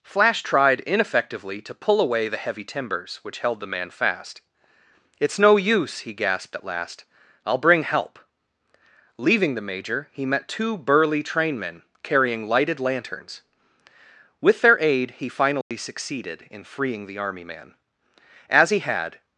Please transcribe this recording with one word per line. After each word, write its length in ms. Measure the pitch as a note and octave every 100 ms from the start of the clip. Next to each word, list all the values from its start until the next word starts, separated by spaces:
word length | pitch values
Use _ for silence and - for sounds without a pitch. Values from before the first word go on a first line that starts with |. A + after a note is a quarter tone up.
Flash 400 | - G3 A3 A3
tried 380 | - C#3+ C#3 B2+
ineffectively 800 | - G3 G3+ B2 - A2 F#2+ G2+
to 120 | -
pull 280 | B2+ - G#3+
away 260 | D3+ A#2 A2
the 140 | G#2
heavy 220 | A#2+ G#2+
timbers 560 | G#2 C#3+ A#2+ F2+ F2+ -
which 160 | G#2 -
held 200 | A#2+ A2
the 80 | G2
man 220 | F#2 F2+
fast. 520 | - A2+ F2+ - - _ _ _ _ _ _ _ _
"It's 200 | D3 -
no 180 | G#3 G#3
use," 420 | F#3+ A3 C3+ -
he 140 | A#2+
gasped 440 | G#2 G2+ F#2+ -
at 100 | -
last. 400 | F#2+ F2 E2+ - _ _ _ _
"I'll 120 | - B2+
bring 260 | D3+ E3+
help." 360 | C#3+ D3 - - _ _ _ _ _ _ _ _ _ -
Leaving 380 | C3 A3 E3+
the 60 | A#2
Major, 480 | G2+ F#2 G2 B2 D3
he 120 | -
met 240 | C3 C#3 -
two 280 | - A3+ G#3
burly 460 | C3+ D3 D#3 D3+
trainmen 600 | C#3+ D#3+ D#3+ B2+ F2+ E2+ _ _
carrying 440 | - C#3+ B2+ A2+ G#2+
lighted 320 | A#2+ D3 D3
lanterns. 600 | B2+ C3 - C#2+ D2 - _ _ _ _ _ _ - _ _ _
With 200 | E3+ A3+
their 180 | A#3+ A#3
aid 360 | D#3 C3 B2 -
he 120 | B2+
finally 480 | - C#3 C#3+ - A#2
succeeded 680 | - - - C3+ F2+ E2 -
in 140 | G#2
freeing 440 | - - C3+ A2 G2
the 120 | G2
army 240 | G2+ F#2
man. 320 | E2+ D#2+ - _ _ _ _ _ _ - -
As 200 | C#3 E3
he 80 | G#3
had 400 | D3 G2+ E2 - _